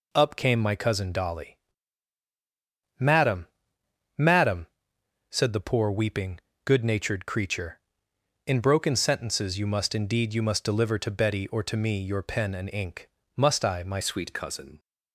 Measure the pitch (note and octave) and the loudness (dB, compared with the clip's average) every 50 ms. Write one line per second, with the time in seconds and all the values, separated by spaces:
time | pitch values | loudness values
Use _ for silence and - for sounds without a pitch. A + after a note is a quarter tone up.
0 | _ _ _ C#3+ D3 D3 - - - C3 A#2+ A#2 G#2+ G#2 G#2 - - A#2 A2 G2 | _ _ _ 4 4 4 2 0 2 2 2 4 2 0 0 0 0 0 0 0
1 | G2+ F#2 F2 F#2 F#2 F2 E2+ E2 C#2+ - _ _ _ _ _ _ _ _ _ _ | -2 -2 -2 -2 -2 -2 -4 -6 -10 -14 _ _ _ _ _ _ _ _ _ _
2 | _ _ _ _ _ _ _ _ _ _ _ _ _ _ _ _ _ _ _ _ | _ _ _ _ _ _ _ _ _ _ _ _ _ _ _ _ _ _ _ _
3 | B2+ C#3+ D#3 D#3+ D3+ B2 G2 F2+ E2+ _ _ _ _ _ _ _ _ _ _ _ | 2 4 4 6 4 2 0 -2 -8 _ _ _ _ _ _ _ _ _ _ _
4 | _ _ _ - C#3+ E3+ F3+ F3+ D#3 A#2 F#2+ F2 E2 _ _ _ _ _ _ _ | _ _ _ 2 4 6 6 6 4 4 2 -2 -6 _ _ _ _ _ _ _
5 | _ _ _ _ _ _ - - C3+ A#2+ G#2 G#2+ - - - A#2 G#2+ G#2 G2 G#2 | _ _ _ _ _ _ 0 0 0 2 0 -2 -2 0 2 2 2 2 2 0
6 | A2 G#2+ _ G#2 F#2+ F#2 F2 - _ _ _ _ _ - C3+ B2+ A2+ A#2 A2 G#2 | -2 0 _ -4 -6 -6 -8 -12 _ _ _ _ _ 4 4 4 4 2 0 0
7 | - - G#2 F#2 - - - A#2 G2+ - - - F2 E2 - _ _ _ _ _ | 0 -2 -4 -4 -4 -4 -4 -4 -2 -2 -4 -6 -6 -10 -14 _ _ _ _ _
8 | _ _ _ _ _ _ _ _ _ - C3+ B2 G#2 C3+ C#3+ D#3+ - D#3+ C3 A2+ | _ _ _ _ _ _ _ _ _ 0 0 2 4 4 4 4 2 0 0 0
9 | - - C#3+ - A#2 A2 - - G#2+ F#2+ F#2 G2 G#2 G#2 G2+ G2+ F#2+ - - A2 | 0 0 0 -2 -2 -4 -4 -2 -2 -4 -4 -4 -2 -2 -2 -2 -2 -2 -2 -2
10 | G#2 G2 A2+ A#2 A#2 A2 G#2+ A2+ A2 G#2+ G#2 - _ - G#2 G#2+ A#2 G#2+ A2+ G2+ | -2 0 0 0 0 0 -2 0 0 0 -2 0 _ 0 0 0 0 0 0 -2
11 | - A#2 G2+ - A2 G#2+ G#2 G2 F#2+ - - A2+ G2+ - - A2 G#2+ A2 G#2+ G2 | -2 -6 0 0 0 2 2 -2 -4 -2 -4 -4 -4 -2 -2 -2 0 0 -2 -2
12 | F#2+ F#2+ G2 G2 F#2 - - A#2+ A2 G2 F#2+ F#2 F#2+ G2 - G#2 G2 F2 - - | -2 -2 -4 -4 -4 -4 -4 -2 -2 -2 -4 -6 -6 -6 -6 -6 -6 -6 -8 -14
13 | - _ _ _ _ _ _ - C3 D3 C#3+ - - G2+ F#2 F2 F2 F#2+ G2 G2 | -20 _ _ _ _ _ _ 2 2 2 2 2 -2 -2 -2 -2 -6 -4 -4 -4
14 | - - - G2 F2 - _ - - D2+ - - C#2+ C2+ D2+ D#2 _ _ _ _ | -4 -4 -4 -6 -6 -6 _ -8 -8 -8 -10 -12 -14 -18 -20 -20 _ _ _ _
15 | _ _ | _ _